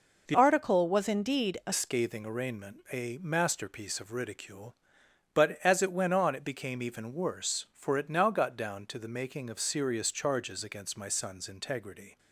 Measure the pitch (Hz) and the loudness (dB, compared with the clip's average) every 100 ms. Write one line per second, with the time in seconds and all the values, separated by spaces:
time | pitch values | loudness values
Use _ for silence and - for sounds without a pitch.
0 | _ _ - 151 277 302 - 185 170 202 | _ _ 2 6 8 6 4 4 6 2
1 | 196 202 208 277 214 175 - - - 123 | 2 0 0 0 0 -2 -4 -4 0 0
2 | 117 113 110 117 131 110 98 110 - 127 | 0 -2 -6 -4 -4 -6 -10 -16 -10 -6
3 | 120 127 180 165 170 - 101 - 101 - | -6 -8 -2 2 2 0 -6 -10 -8 -8
4 | 101 120 110 95 - 98 113 _ _ _ | -6 -6 -6 -8 -14 -14 -16 _ _ _
5 | _ _ _ - 151 - 180 185 190 180 | _ _ _ 6 6 6 6 6 4 2
6 | 180 185 175 135 143 135 135 127 120 117 | 2 4 2 0 -6 -6 -6 -4 -6 -6
7 | 113 139 175 98 - - - - - 139 | -8 -4 -4 -2 -4 -4 -8 -8 0 0
8 | 147 160 214 180 127 120 107 98 101 120 | 0 2 2 4 0 -2 -6 -8 -10 -10
9 | 110 123 131 147 123 110 - 151 135 113 | -8 -6 -6 -8 -8 -4 -2 0 0 0
10 | 101 - 147 131 - 95 107 104 98 - | -2 -2 0 0 -4 -8 -8 -10 -10 -8
11 | 101 - 107 95 - 98 - 127 101 87 | -4 -4 -4 -10 -12 -10 -6 -6 -6 -14
12 | 98 - _ | -18 -20 _